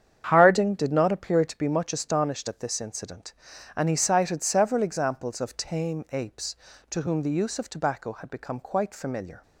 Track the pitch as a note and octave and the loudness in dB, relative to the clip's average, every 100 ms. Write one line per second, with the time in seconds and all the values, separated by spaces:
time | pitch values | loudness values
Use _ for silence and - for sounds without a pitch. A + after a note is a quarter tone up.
0 | _ _ - D#3+ F3+ F#3+ G3+ G3 C#3+ D3+ | _ _ 4 8 10 8 2 0 0 2
1 | F3 G3 - E3+ D#3+ - D3 D#3 E3+ D#3 | 2 0 2 2 2 -2 -2 0 -2 -6
2 | - D#3 D3 C3+ - - A#2+ - A2 - | -2 0 0 -2 -8 -8 -8 -6 -8 -10
3 | F#2+ F2+ - _ - - - - D#3+ D#3 | -12 -14 -18 _ -20 -20 -12 -2 0 0
4 | - F#3 F3+ E3 - F#3+ G#3+ A#3+ G3+ E3 | 2 2 2 -2 0 2 2 2 -2 0
5 | C3+ C3 B2 - B2 - - D#3+ E3 D#3 | -2 -2 -8 -6 -6 -6 -6 -4 -4 -6
6 | - C3+ A2+ - - - - - _ F3 | -6 -6 -6 -8 -12 -12 -20 -20 _ -6
7 | D#3 D#3 C#3+ D3+ A3 - A#3+ D#3+ D3 B2+ | -2 0 0 0 -2 -4 -8 -2 -2 -2
8 | A2+ A2 - B2+ - B2+ - F#3+ G3+ - | -8 -10 -12 -12 -8 -10 -2 -2 -2 -4
9 | C#3 A#2+ F2+ - _ _ | -6 -6 -8 -14 _ _